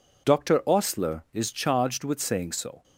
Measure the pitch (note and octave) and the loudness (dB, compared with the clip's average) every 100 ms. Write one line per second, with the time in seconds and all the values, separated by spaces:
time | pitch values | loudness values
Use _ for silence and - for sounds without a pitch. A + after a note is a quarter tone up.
0 | _ _ - C#3+ - D#3 - F#3+ - - | _ _ 2 2 4 2 4 2 0 -2
1 | E2+ D#2+ - A2 A2 - D#3 B2+ B2+ B2+ | -4 -4 -8 -6 -6 -2 0 2 0 -2
2 | C#3 C#3+ - G2 F2 - - - _ | -6 -4 -2 -4 -4 -8 -10 -14 _